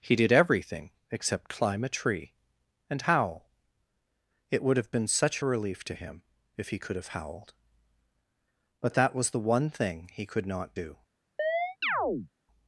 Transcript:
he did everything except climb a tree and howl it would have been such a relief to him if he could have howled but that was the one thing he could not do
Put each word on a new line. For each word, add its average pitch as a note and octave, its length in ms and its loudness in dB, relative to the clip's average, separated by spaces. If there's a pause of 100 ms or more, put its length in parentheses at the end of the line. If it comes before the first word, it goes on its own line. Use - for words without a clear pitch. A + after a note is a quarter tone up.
he - 140 4
did A2+ 160 6
everything G#2+ 600 4 (200)
except - 420 -4
climb G#2 300 0
a C3 60 -4
tree - 440 -4 (540)
and C#3+ 140 -6
howl G#2+ 480 0 (1000)
it - 140 0
would C3 140 4
have A#2+ 120 -2
been A2+ 180 0
such - 360 0
a C#3+ 40 -2
relief G#2+ 400 -2
to - 100 -6
him D#2 260 -12 (340)
if - 140 -8
he G#2 80 -4
could - 180 -6
have F2+ 120 -8
howled D#2+ 460 -10 (1300)
but B2 140 0
that C3 220 4
was B2 160 -2
the B2 80 -2
one A#2 300 2
thing F2 440 -4
he G#2+ 100 -8
could G2 220 -4
not F#2 300 -6
do D#2+ 240 -8 (1700)